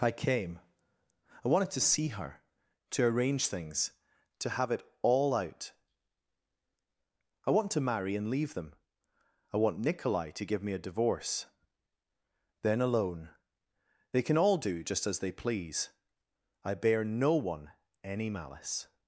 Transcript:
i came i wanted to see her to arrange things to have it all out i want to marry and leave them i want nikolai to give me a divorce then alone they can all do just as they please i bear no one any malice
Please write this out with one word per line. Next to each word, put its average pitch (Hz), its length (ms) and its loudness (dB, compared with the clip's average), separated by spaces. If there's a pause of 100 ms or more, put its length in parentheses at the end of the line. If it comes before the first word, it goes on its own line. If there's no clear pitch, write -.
i 117 80 4
came 104 500 0 (840)
i - 20 2
wanted 175 240 4
to - 160 0
see 156 200 2
her 95 340 -8 (480)
to 127 160 2
arrange 127 400 2
things 80 480 -4 (460)
to 123 100 -2
have 120 220 0
it 113 100 0 (220)
all 131 320 4
out - 380 -4 (1700)
i 135 60 2
want 202 200 2
to 139 160 0
marry 101 280 0
and 104 160 -2
leave 143 240 -2
them 80 180 -8 (760)
i 104 60 -2
want 107 220 4
nikolai 107 520 0
to - 140 -6
give 98 180 0
me 101 100 -2
a 90 120 -6
divorce 95 640 -2 (1120)
then 110 200 2
alone 95 500 0 (840)
they 127 100 2
can 156 140 2
all 190 200 6
do 87 280 -2
just - 200 -2
as 98 140 -2
they 95 140 -2
please 95 560 -4 (720)
i 98 120 -2
bear 110 280 2
no 120 320 2
one 82 380 -4 (280)
any 104 280 -4
malice 80 600 -8 (180)